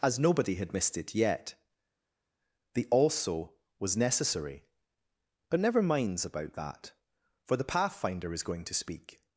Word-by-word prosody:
As 130 Hz, -3 st, +3 dB
nobody 155 Hz, -, +3 dB
had 95 Hz, -2 st, -6 dB
missed -, -, +2 dB
it -, -, -7 dB
yet, -, -, +1 dB, 1.2 s
the 120 Hz, -, -1 dB
"also" 120 Hz, -, +3 dB, 0.3 s
was 100 Hz, +1 st, 0 dB
necessary; 115 Hz, -, +1 dB, 0.9 s
but 165 Hz, -, +2 dB
never 230 Hz, +4 st, +4 dB
minds 120 Hz, -, +1 dB
about 75 Hz, -3 st, -7 dB
that, 75 Hz, -3 st, -10 dB, 0.5 s
for 130 Hz, -, +1 dB
the 135 Hz, -, -2 dB
Pathfinder 115 Hz, -, -2 dB
is 85 Hz, -, -3 dB
going 85 Hz, 0 st, -6 dB
to -, -, -8 dB
speak. -, -, -5 dB
120 Hz, 140 wpm, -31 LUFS, -, 1.2 s, never